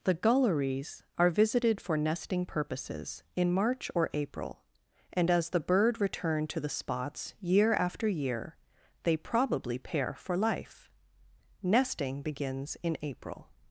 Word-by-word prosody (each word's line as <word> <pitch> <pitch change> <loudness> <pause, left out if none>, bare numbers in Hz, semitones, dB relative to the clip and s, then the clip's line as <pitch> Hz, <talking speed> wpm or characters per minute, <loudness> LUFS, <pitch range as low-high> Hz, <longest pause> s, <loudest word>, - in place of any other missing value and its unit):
The 185 - +3
"gulleries" 160 - +2 0.2
are 175 +1 +7
visited 220 +3 +3
for 170 -3 -1
nesting 170 +4 -1
purposes 145 -5 -5
in 180 -1 +2
March 225 +7 +1
or 170 -2 +2
April, 145 -1 -5 0.5
and 175 -1 +2
as 170 -1 +3
the 175 - +3
bird 205 +8 +3
return 160 -6 0
to 145 - -3
the 150 - -3
spots 125 +1 -4
year 205 +4 +4
after 180 +4 0
year, 135 - -2 0.5
they 165 - +3
probably 160 - 0
pair 140 0 -3
for 180 +5 -4
life. 220 +5 -2 0.7
Nesting 180 - +1
begins 140 -1 -4
in 170 -2 -1
April. 145 -5 -8
175 Hz, 135 wpm, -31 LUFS, 145-200 Hz, 0.7 s, are